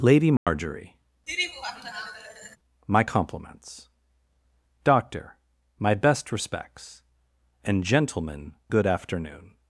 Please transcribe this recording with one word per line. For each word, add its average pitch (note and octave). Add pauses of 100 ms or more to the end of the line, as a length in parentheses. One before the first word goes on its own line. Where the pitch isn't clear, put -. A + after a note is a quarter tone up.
Lady D3+
Marjorie, D#2+ (1900)
my G#2+
compliments. - (920)
Doctor, - (420)
my G#2
best C#3
respects, - (600)
and G2
gentlemen D#2+ (120)
good G#2
afternoon." E2+ (160)